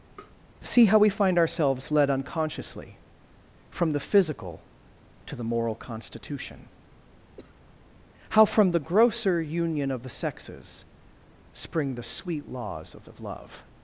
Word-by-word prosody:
See 240 -2 +6
how 215 +1 +6
we 210 0 +7
find 195 -3 +1
ourselves 155 -6 +1
led 145 -2 +4
unconsciously 145 +3 -4 0.7
from 165 -3 -1
the 145 - -1
physical 155 - 0 0.6
to - - -7
the 120 - -7
moral 115 -1 -1
constitution, 115 +5 -10 1.6
how 220 0 +8
from 205 -3 +4
the 170 -1 +1
grosser 200 - +3
union 160 -3 -2
of 130 -1 -5
the 130 - -9
sexes - - -7 0.7
spring 140 -5 -3
the 120 - -8
sweet 165 0 -5
laws 105 -11 -8
of - - -17
of - - -18
love. - - -11
155 Hz, 125 wpm, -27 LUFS, 130-180 Hz, 1.6 s, how